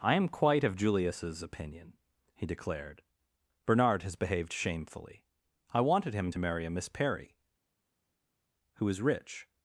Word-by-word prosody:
"I 130 - +6
am 190 -2 +3
quite 145 -2 +4
of 110 -9 +3
Julius's 90 -5 0
opinion," 80 0 -12 0.4
he - - -7
declared. - - -7 0.6
"Bernard 115 -4 +6
has 95 -1 -7
behaved 85 -3 -2
shamefully. 80 -4 -5 0.5
I 120 - +3
wanted 160 - +3
him 95 -4 -2
to 90 +1 -5
marry 85 -2 -1
a - - -6
Miss 90 +1 -4
Perry, - - -2 1.4
who 105 - -1
is 100 +1 -1
rich." 150 +4 -1
95 Hz, 145 wpm, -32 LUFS, 85-120 Hz, 1.4 s, I